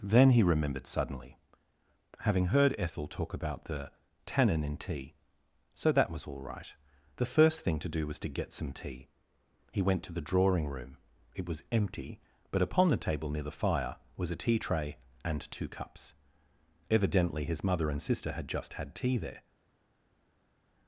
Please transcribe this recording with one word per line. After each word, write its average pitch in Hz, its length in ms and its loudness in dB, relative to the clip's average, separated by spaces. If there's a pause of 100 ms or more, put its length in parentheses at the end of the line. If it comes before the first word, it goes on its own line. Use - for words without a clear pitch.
Then 117 300 8
he 120 120 6
remembered 76 440 2
suddenly 64 500 -6 (840)
having 92 260 2
heard 139 300 2
Ethel 80 300 -4
talk - 260 -4
about 76 320 -6
the 71 240 -6 (380)
"tannin'" 98 360 2
in 73 140 -2
tea. 69 380 -8 (580)
So - 180 0
that 135 200 2
was 78 160 -8
all 69 120 -8
right. - 320 -10 (440)
The - 100 0
first - 380 4
thing 80 160 2
to 78 100 -4
do 80 160 0
was 73 140 -6
to 80 100 -6
get 71 240 -4
some 69 200 -4
tea. 65 340 -10 (640)
He 104 100 -2
went 92 220 2
to 87 100 -10
the 85 140 -4
drawing 92 400 4
room. 67 300 -8 (360)
It 87 140 -6
was 82 240 -6
empty, 98 480 -2 (320)
but 90 100 2
upon 180 280 4
the - 160 0
table 78 260 -2
near 76 100 -2
the 73 100 -6
fire 73 440 -2 (220)
was 87 120 -2
a 87 60 -2
tea 117 260 0
tray 76 380 -4 (260)
and 76 260 -4
two - 200 -4
cups. - 440 -12 (800)
Evidently 87 540 2
his 82 180 -2
mother 82 260 2
and 71 140 -2
sister - 300 -2
had 73 160 -6
just - 240 -6
had - 220 -8
tea 127 220 -2
there. 80 260 -6 (1400)